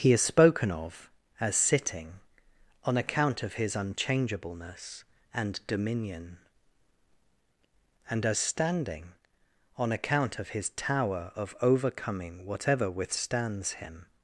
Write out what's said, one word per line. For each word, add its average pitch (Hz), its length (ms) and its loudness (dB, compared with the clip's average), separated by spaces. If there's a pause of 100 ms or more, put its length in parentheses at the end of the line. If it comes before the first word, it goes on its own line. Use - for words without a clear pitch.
He 131 120 8
is 113 100 6
spoken 160 480 6
of 82 400 -8 (280)
as 107 160 0
sitting, 90 640 0 (640)
on 123 120 2
account 139 460 0
of 104 100 -8
His 107 220 -2
unchangeableness 98 1300 -4 (280)
and 104 360 -4
dominion; 101 720 -4 (1700)
and 110 160 0
as 107 140 2
standing, 123 680 -2 (680)
on 117 140 0
account 131 480 0
of 101 100 -8
His - 220 -4
tower 98 640 -2
of 104 240 -6
overcoming 101 840 2
whatever 101 440 0
withstands 101 840 -2
Him. 82 320 -14 (180)